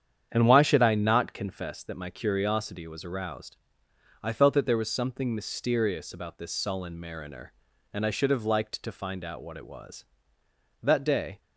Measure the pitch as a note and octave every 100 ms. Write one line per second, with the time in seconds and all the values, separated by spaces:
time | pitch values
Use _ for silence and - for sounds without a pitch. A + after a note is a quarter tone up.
0 | _ _ _ A#2 A#2 C3 D3+ C3+ A#2 G#2+
1 | G#2+ A#2 - - G2+ - E2 D#2 - F2+
2 | F2+ - A2 G2 G2+ G#2+ - F2+ D#2+ D#2+
3 | F2 F#2 F2+ C2+ - _ _ _ _ _
4 | _ _ A2+ A2+ C#3+ C#3 C3 A2+ A2 -
5 | B2 - C3 A2 - - B2 A#2+ A2 E2+
6 | - F2 E2+ _ E2 - G#2 F#2+ F2+ E2+
7 | E2+ D#2+ D2 C2 - _ _ _ _ G#2
8 | A2 - C#3 C3 G#2+ A2 A2 - - -
9 | F#2+ F#2+ E2+ D2 D#2+ D#2+ A#1 C2 G1+ -
10 | _ _ _ _ _ _ _ _ A#2+ D3
11 | C#3 C3 D#2 G#2 _